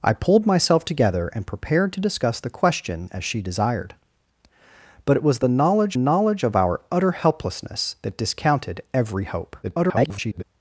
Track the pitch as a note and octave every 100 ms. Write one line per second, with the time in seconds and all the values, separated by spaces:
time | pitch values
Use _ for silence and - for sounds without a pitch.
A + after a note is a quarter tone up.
0 | A2 A2 - G#3+ G#3+ F#3 - E3 - D3+
1 | A2 F2 E2+ A2+ F#2 G2+ - D#3+ F#3+ F#3
2 | G3+ - A#2+ A2+ B2 - F3 - - E2+
3 | F2 F#2+ - A2+ F#2 F2+ A2 A#2 - -
4 | _ _ _ _ _ _ _ - - -
5 | - C3+ D3 A#2+ B2+ B2+ D#3 G#3+ G#3 B2+
6 | C3 F3 G#3+ G#3 A#2+ G2+ F2+ F2 _ F3+
7 | F#3 - E3 - - - - G#2+ - -
8 | A2+ - A2 - D#3 C#3+ - F2 - C3
9 | A2 F#2+ G2 F2 - - - E3+ F3 -
10 | - G2 A2+ - - _